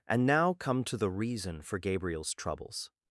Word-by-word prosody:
And 120 +3 +4
now 160 +6 +6
come 130 -7 0
to 125 - -2
the 105 -3 +2
reason 95 -5 -3
for 100 +6 -4
Gabriel's 90 -4 -2
troubles. - - -6
105 Hz, 175 wpm, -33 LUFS, 95-125 Hz, -, now